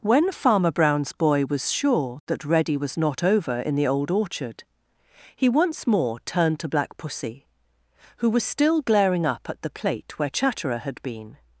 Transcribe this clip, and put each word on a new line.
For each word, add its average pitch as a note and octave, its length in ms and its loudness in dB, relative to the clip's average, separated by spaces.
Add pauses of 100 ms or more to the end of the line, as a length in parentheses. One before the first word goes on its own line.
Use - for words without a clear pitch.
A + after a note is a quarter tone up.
When C#4+ 280 4
Farmer F#3+ 400 2
Brown's D3 420 2
boy D3 320 2
was C#3 260 -2
sure D3 540 0
that - 180 -4
Reddy D#3 320 2
was C#3 220 -4
not D#3 260 0
over F3 360 2
in C#3+ 160 -2
the C#3+ 100 2
Old C#3 240 0
Orchard, E3+ 540 -4 (720)
he B3+ 120 2
once D4+ 380 0
more C3+ 360 2
turned D#3+ 400 0
to D#3+ 60 -6
Black C#3+ 300 -2
Pussy, C3 480 -8 (720)
who A#3+ 100 0
was A#3 160 2
still D#4 380 2
glaring F#3+ 460 2
up - 200 -4
at - 140 -8
the D#3 80 -6
plate - 480 -6
where D3 140 -2
Chatterer C#3+ 480 -2
had C3 240 -8
been. A2+ 340 -10 (240)